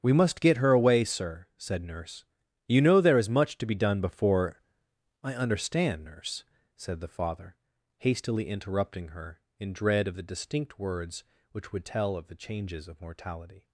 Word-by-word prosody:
"We 125 +2 +5
must 175 +2 +4
get 165 -1 +6
her 135 +1 +4
away, 120 -2 +7
sir," 90 -4 -5
said 90 -3 -6
nurse; 85 -1 -13 0.4
"you 125 +3 +6
know 180 +7 +8
there 170 -8 +7
is 110 -3 +2
much 145 +6 +2
to 120 - -5
be 110 - -1
done 100 -1 +1
before" 95 -3 0 0.6
"I 135 0 -5
understand, 125 - -1
nurse," 80 +1 -9 0.3
said 90 -3 -9
the 85 -1 -12
father, 90 +2 -6 0.4
hastily 120 -3 -1
interrupting 100 -2 -5
her 80 0 -14 0.2
in 100 -2 -8
dread 105 +1 +1
of 95 - -5
the 95 -1 -13
distinct 145 +11 -6
words 90 -4 -7 0.3
which - - -12
would - - -7
tell 100 -3 -3
of 85 - -12
the 85 - -17
changes 90 -4 -9
of 85 -1 -18
mortality. 85 +2 -13
100 Hz, 175 wpm, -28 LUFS, 85-120 Hz, 0.6 s, know